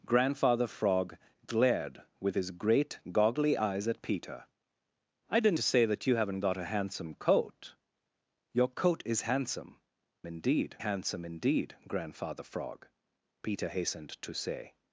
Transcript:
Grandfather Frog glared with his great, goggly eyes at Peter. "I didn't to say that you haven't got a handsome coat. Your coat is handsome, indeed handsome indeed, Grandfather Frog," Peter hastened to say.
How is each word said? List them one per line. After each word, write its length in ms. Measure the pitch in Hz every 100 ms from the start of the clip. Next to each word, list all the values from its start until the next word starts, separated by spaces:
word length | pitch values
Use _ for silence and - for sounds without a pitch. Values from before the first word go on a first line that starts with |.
Grandfather 600 | - 120 131 139 131 120 120
Frog 500 | - 104 92 90 - _ _ -
glared 540 | 113 127 98 73 67 - _
with 160 | 95
his 160 | 95 90
great, 480 | 87 104 120 143 - 90
goggly 460 | 87 107 123 151 139
eyes 300 | 107 98 107
at 160 | 113
Peter. 440 | - 95 - 64 - _ _ _ _ _ _ _ _
"I 100 | 233
didn't 200 | 214 160
to 60 |
say 240 | - 127 113
that 200 | 104 131
you 100 | 117
haven't 240 | 101 98
got 180 | 95 92
a 80 | 87
handsome 480 | 104 98 - 82 156
coat. 580 | - 190 - _ - _ _ _ _ _ _ _ _
Your 160 | 120 123
coat 340 | - 180 165 -
is 160 | 113
handsome, 580 | - 135 131 - 65 - _ _ _ _
indeed 520 | 85 85 120 151 90 -
handsome 460 | 110 98 - 92
indeed, 520 | 85 82 123 147 73 - -
Grandfather 560 | 95 80 - 82 76
Frog," 440 | - 90 67 50 - _ _ _ _ _
Peter 280 | - 101 85
hastened 520 | 95 87 82 73 -
to 120 | -
say. 400 | 82 92 71 58 _ _